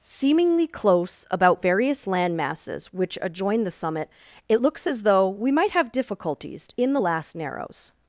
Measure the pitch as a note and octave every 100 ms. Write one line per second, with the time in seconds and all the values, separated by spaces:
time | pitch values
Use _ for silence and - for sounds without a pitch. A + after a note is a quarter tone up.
0 | - - C4+ D#4 F4 E4+ E4 - G#3 F3+
1 | F3+ - - F3+ F3+ E3+ F3+ F#3 C4 C#4
2 | - F#3 F3+ E3 C#3+ D#3+ - - - F#3
3 | F3+ - F#3+ E3+ G3 A3+ G3 - E3 D#3+
4 | - _ - - _ A3 C4 - E4+ B3
5 | G#3 F#3+ F#3+ G3+ B3 D4 G4 F4+ B3+ B3+
6 | B3+ G3 E3+ C#3+ C#3+ C3+ - - B3 C#4
7 | F3+ D#3+ D#3 E3+ D3 A#2 - - - _